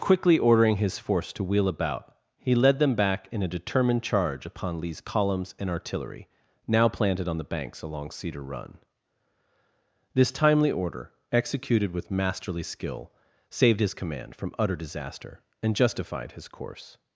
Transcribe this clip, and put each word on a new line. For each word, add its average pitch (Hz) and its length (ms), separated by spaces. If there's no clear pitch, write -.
Quickly 180 380
ordering 113 380
his 98 200
force 90 360
to 104 100
wheel 98 240
about, 78 480
he 127 160
led 131 240
them 139 160
back 98 360
in 104 120
a 87 100
determined 120 480
charge 85 460
upon 85 340
Lee's 82 180
columns 98 600
and 98 100
artillery, 73 580
now 113 240
planted 95 380
on 82 100
the 80 60
banks 73 400
along 76 260
Cedar 71 320
Run. 64 380
This 127 160
timely 151 400
order, 85 420
executed 117 600
with 87 160
masterly 95 540
skill, 62 480
saved 113 280
his 104 140
command 71 420
from - 220
utter 98 180
disaster, 76 680
and 110 140
justified 90 560
his - 160
course. - 500